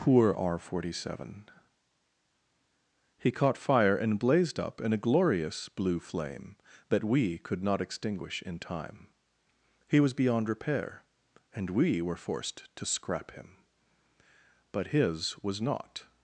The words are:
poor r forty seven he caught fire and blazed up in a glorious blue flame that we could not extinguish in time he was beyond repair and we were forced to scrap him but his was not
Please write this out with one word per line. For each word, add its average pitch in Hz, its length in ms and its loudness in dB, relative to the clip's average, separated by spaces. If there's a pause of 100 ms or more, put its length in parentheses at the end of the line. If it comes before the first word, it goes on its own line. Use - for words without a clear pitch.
poor 120 320 8
r 90 240 -2
forty 85 400 -6
seven - 500 -10 (1700)
he 131 100 2
caught - 360 0
fire 110 300 6
and 107 220 0
blazed 147 420 2
up - 220 -6
in 113 120 0
a 107 100 -2
glorious 117 680 0
blue 90 300 0
flame 78 580 -8 (300)
that 104 160 2
we 107 340 0
could 92 240 -6
not 98 200 0
extinguish 92 600 -6
in 87 180 -10
time - 500 -10 (800)
he 147 100 6
was 139 140 4
beyond 117 340 2
repair 110 560 -4 (500)
and 95 160 -4
we 107 320 2
were 85 140 -2
forced - 600 -8
to - 80 -8
scrap - 460 -6
him - 260 -18 (1120)
but 101 240 -2
his 85 480 0
was 98 160 -4
not - 460 -6 (180)